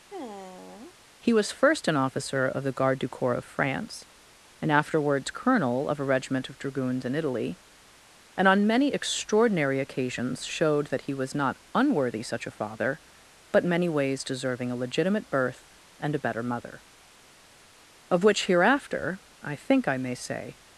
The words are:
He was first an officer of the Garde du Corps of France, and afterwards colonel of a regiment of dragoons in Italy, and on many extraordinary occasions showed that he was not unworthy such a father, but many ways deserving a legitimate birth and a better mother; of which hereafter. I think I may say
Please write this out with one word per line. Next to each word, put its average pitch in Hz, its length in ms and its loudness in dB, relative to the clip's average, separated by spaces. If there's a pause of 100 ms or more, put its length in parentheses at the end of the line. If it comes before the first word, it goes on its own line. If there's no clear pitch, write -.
(1200)
He 240 120 4
was 214 180 4
first - 380 4
an 156 80 2
officer 135 480 0
of 131 180 -2
the 139 80 -2
Garde 131 280 2
du 135 100 -4
Corps 123 260 -2
of 131 100 -6
France, - 600 -4 (560)
and 156 100 0
afterwards 147 600 2
colonel 147 580 2
of 147 100 -2
a 139 60 -4
regiment 131 440 0
of 139 80 -16
dragoons 127 460 -4
in 127 100 -4
Italy, 139 460 -2 (800)
and 185 100 4
on 202 200 6
many 247 260 2
extraordinary 175 880 2
occasions 127 640 -4
showed 147 420 0
that 131 160 -4
he 139 100 -6
was 135 220 -6
not 135 220 -2 (180)
unworthy 143 480 2
such - 240 -6
a 113 40 -8
father, 110 500 -4 (500)
but 202 140 4
many 175 240 2
ways 135 340 0
deserving 127 480 -4
a 123 60 -4
legitimate 160 520 -2
birth 131 380 -2 (320)
and 151 160 -2
a 147 40 -2
better 117 220 -4
mother; 120 420 -8 (1300)
of 180 140 2
which 208 220 4
hereafter. 185 720 2 (220)
I 147 160 -8
think 269 320 2
I 135 80 -2
may 127 180 -4
say 120 400 -10 (240)